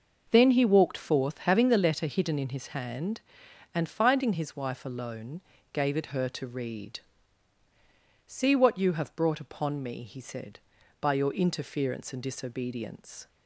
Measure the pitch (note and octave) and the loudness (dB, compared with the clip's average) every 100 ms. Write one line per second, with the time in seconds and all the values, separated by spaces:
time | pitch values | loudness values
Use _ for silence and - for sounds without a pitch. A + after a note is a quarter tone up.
0 | _ _ _ A3+ C4 B3 A#3+ G3 F#3+ - | _ _ _ 6 8 6 6 6 6 0
1 | - D3 C3+ - - F#3+ B3+ A3 F3 D#3 | 0 2 2 -2 2 4 4 4 2 0
2 | D3+ - F3 D3 C3+ C3 - C#3+ B2 A#2+ | -2 0 0 -2 -2 -6 -8 -8 -6 -6
3 | F3 A3+ _ - - - - F3 E3+ - | -6 -8 _ -20 -20 -20 -6 -4 -4 2
4 | A3+ C4+ B3+ E3 D#3 - C3+ B2+ C#3 B2 | 2 4 0 -2 -4 -4 -4 -4 -6 -6
5 | A#2+ A2+ A2+ E3 _ _ _ - C#3 C#3+ | -8 -8 -10 -12 _ _ _ -2 0 -2
6 | D3 C#3 B2+ - B2+ B2 A#2 A2+ G2+ - | -4 -4 -4 -4 -8 -8 -8 -8 -10 -14
7 | _ _ _ _ _ _ _ _ _ _ | _ _ _ _ _ _ _ _ _ _
8 | _ _ _ - C4 C#4 B3 - F#3+ D#3+ | _ _ _ -2 2 6 4 4 0 0
9 | D3+ - E3 D#3 C#3+ - D3 C#3+ B2+ A#2 | -4 0 0 0 -8 -4 -4 -4 -6 -8
10 | A2 C3 - B2+ G#2 - _ _ _ _ | -12 -14 -12 -12 -12 -16 _ _ _ _
11 | D3 C#3 C#3 G#3 F3+ E3 C#3 D3+ C3+ B2 | 0 2 0 2 0 0 -6 -2 -2 -4
12 | - C3 C3 - B2+ B2 B2 A#2+ A2 - | -8 -8 -8 -8 -8 -6 -6 -6 -8 -12
13 | - - - _ | -18 -20 -20 _